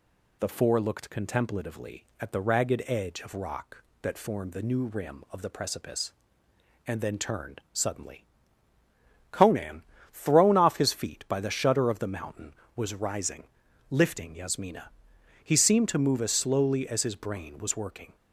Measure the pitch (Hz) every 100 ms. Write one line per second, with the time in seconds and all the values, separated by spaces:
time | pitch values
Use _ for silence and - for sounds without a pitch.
0 | _ _ _ _ 101 - 120 117 107 -
1 | - - 98 123 120 101 - - - -
2 | _ _ 110 98 101 113 127 123 123 117
3 | 92 - - 98 92 71 - - _ _
4 | - - - 104 92 95 110 127 123 107
5 | 85 69 - 92 95 - 95 - - -
6 | - _ _ _ _ _ _ _ - 113
7 | 107 101 - 104 73 - _ - 107 -
8 | 67 - _ _ _ _ _ _ _ _
9 | _ _ _ - 208 135 78 78 - -
10 | - - - 151 196 196 170 - 143 -
11 | 92 71 - 98 101 - 139 131 123 107
12 | 104 95 - - 78 - _ - 104 101
13 | 101 104 90 - - _ _ _ _ 135
14 | 170 - 85 80 90 - 92 - - -
15 | - - _ _ - 156 - 220 220 156
16 | 139 127 110 - 131 135 139 135 131 113
17 | 120 104 104 101 76 73 104 - 101 -
18 | 95 _ _